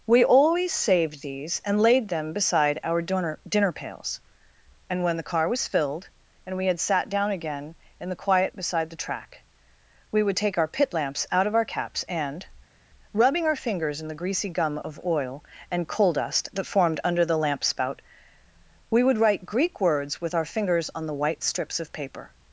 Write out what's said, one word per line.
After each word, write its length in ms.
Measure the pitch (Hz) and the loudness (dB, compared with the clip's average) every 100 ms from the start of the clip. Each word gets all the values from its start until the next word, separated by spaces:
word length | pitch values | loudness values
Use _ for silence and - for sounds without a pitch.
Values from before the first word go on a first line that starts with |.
| - | 6
We 180 | 240 | 6
always 480 | 240 254 302 339 359 | 8 8 6 4 0
saved 480 | - - 180 160 147 | -2 2 4 2 -4
these 400 | 143 135 156 - | -10 -8 -6 -6
and 160 | 202 208 | 0 4
laid 300 | 226 254 208 | 6 4 2
them 240 | 165 156 | -4 -4
beside 460 | 175 - 170 147 147 | -2 0 2 2 0
our 200 | 160 170 | -2 -2
dinner 340 | 170 190 170 - 165 | 0 -2 -2 -6 -2
dinner 240 | 208 202 | 2 2
pails; 480 | - 123 - - - _ _ _ _ - _ _ | -2 -10 -10 -10 -10 _ _ _ _ -20 _ _
and 140 | 180 | 0
when 140 | 175 165 | 0 0
the 120 | - | -2
car 180 | 165 165 | 0 0
was 200 | 247 - | -2 0
filled 420 | 175 143 151 - _ _ _ | 0 0 -4 -10 _ _ _
and 140 | - 185 | -8 -2
we 80 | |
had 140 | 185 175 | 0 0
sat 280 | - 185 - | 0 0 0
down 220 | 202 208 | -2 -2
again 460 | 190 160 143 147 165 - _ | -2 -4 -6 -8 -14 -20 _
in 100 | 180 | -8
the 60 | |
quiet 400 | 180 - 185 185 | -4 2 2 2
beside 340 | - 175 170 160 | -4 -4 -2 -4
the 140 | 165 | -8
track, 400 | - 120 - - _ _ _ _ _ _ _ | -8 -8 -8 -20 _ _ _ _ _ _ _
we 140 | 214 | 0
would 120 | 208 | 0
take 220 | 185 208 185 | 0 0 0
our 100 | 156 | -2
pit 240 | - 285 | 0 0
lamps 360 | 170 139 143 - | 0 -4 -4 -2
out 140 | 185 | 0
of 80 | 196 | 2
our 120 | 220 | 0
caps 360 | 220 147 120 - - | 0 -4 -6 -8 -6
and, 340 | 175 143 151 - - - _ _ - - | -4 -4 -6 -12 -20 -20 _ _ -20 -6
rubbing 320 | 208 247 320 | 2 4 4
our 120 | 320 | 0
fingers 460 | 294 240 185 156 147 | 0 -2 -2 -2 -4
in 60 | 156 | -8
the 140 | 151 | -6
greasy 300 | 180 190 196 | -4 -4 -4
gum 260 | 180 160 147 | -2 -2 -2
of 260 | 160 147 | -8 -6
oil 400 | 180 160 127 139 - - - | -2 0 0 -6 -14 -20 -6
and 180 | 175 170 | -4 -4
coal 240 | - 196 | 2 2
dust 360 | 147 123 - - | 4 -2 -4 -4
that 140 | 196 - | -6 0
formed 340 | 202 170 160 | 2 2 2
under 220 | 175 175 | 0 2
the 140 | 165 160 | 2 2
lamp 240 | 151 143 | 2 0
spout, 400 | - - 131 - - - - _ _ _ _ _ _ | -4 -2 -4 -4 -14 -20 -20 _ _ _ _ _ _
we 120 | 226 | 2
would 140 | 247 220 | 4 4
write 300 | 220 208 185 | 2 2 -2
Greek 340 | 214 349 - | 0 -2 2
words 400 | 180 147 143 - | 2 2 -2 -6
with 140 | 170 | -2
our 100 | 170 | -2
fingers 460 | 160 220 196 170 160 | -2 -2 0 0 -2
on 140 | 165 160 | -6 -6
the 120 | 143 | -2
white 240 | 147 160 | -2 -2
strips 360 | - - 156 - | -4 -4 -4 -6
of 120 | 160 | -8
paper. 440 | - 135 - 113 _ _ | -8 -10 -10 -16 _ _